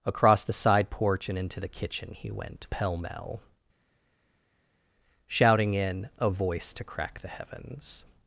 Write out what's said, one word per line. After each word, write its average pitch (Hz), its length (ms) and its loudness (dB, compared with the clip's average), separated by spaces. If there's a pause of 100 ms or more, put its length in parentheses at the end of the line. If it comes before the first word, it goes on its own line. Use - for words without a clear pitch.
Across - 420 6
the - 80 0
side 104 360 6
porch 98 400 -2
and 95 80 -4
into 92 220 -6
the 92 80 -8
kitchen - 460 -8
he 104 180 -10
went, - 400 -10
pell 90 260 -2
mell, - 460 -10 (1800)
shouting 110 480 4
in 95 340 -2 (100)
a 110 120 2
voice 92 440 -2
to - 120 -8
crack - 340 -8
the - 80 -14
heavens. - 800 -10 (200)